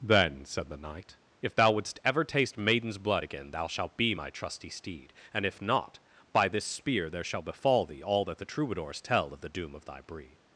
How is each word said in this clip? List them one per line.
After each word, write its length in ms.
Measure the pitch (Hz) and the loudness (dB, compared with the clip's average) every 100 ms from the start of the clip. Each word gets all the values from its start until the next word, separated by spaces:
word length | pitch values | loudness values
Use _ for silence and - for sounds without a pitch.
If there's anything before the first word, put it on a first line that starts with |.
"Then," 420 | 113 104 82 67 | 6 6 6 0
said 240 | 69 - 69 | -8 -8 -6
the 80 | 73 | -10
knight, 400 | 76 78 - - _ _ | -10 -12 -16 -20 _ _
"if 100 | 123 | -2
thou 180 | - 110 | 6 6
would'st 260 | 107 - - | 6 -2 -2
ever 200 | 131 139 | 0 0
taste 340 | 160 139 127 - | 0 0 0 0
maiden's 400 | 107 117 117 101 | 2 2 0 -4
blood 260 | 101 95 | 0 0
again 300 | 78 71 69 | 0 -10 -8
thou 160 | 80 82 | -6 -4
shalt 300 | - 87 - | -4 -6 0
be 180 | 117 | 0
my 160 | 90 69 | 0 -6
trusty 400 | - 90 - 85 | -8 -10 -10 -12
steed, 420 | - - 80 65 - - | -12 -12 -12 -16 -20 -6
and 100 | 107 | -2
if 160 | 98 - | -2 -2
not, 400 | 101 123 - - _ - _ | 0 0 0 -18 _ -20 _
by 160 | 113 98 | 4 4
this 180 | 104 | 2
spear 440 | - - - 117 80 | -4 -6 -2 0 -2
there 140 | 85 | -6
shall 180 | 82 98 | -6 -6
befall 460 | 82 - 139 123 85 | -6 0 4 4 2
thee 160 | 73 | -6
all 200 | 92 101 | 2 2
that 120 | 95 82 | 2 -4
the 80 | |
troubadours 560 | - - 147 90 76 - | -8 -4 -2 -4 -6 -10
tell 320 | - 117 73 | 0 0 0
of 80 | 71 | -8
the 80 | - | -10
doom 240 | 90 78 | -8 -8
of 120 | 73 | -10
thy 160 | - 67 | -14 -16
breed." 360 | - 80 65 _ _ | -14 -14 -14 _ _